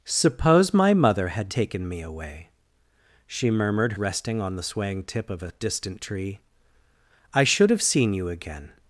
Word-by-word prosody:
"Suppose 165 +3 +4
my 200 0 +6
mother 105 - +3
had 105 0 -6
taken 100 -5 -4
me 90 -1 -8
away?" 80 0 -13 0.8
she 120 - -2
murmured, 110 +1 0
resting 105 +3 -4
on 95 -1 -6
the 90 0 -6
swaying 100 -3 -6
tip 110 0 -7
of 95 -2 -8
a 90 -2 -11
distant 100 -4 -5
tree. 100 -1 -8 0.9
"I 140 - +4
should 200 - +5
have 230 -2 +2
seen 130 - +3
you 90 -2 -5
again." 80 -4 -12
100 Hz, 160 wpm, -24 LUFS, 90-120 Hz, 0.9 s, my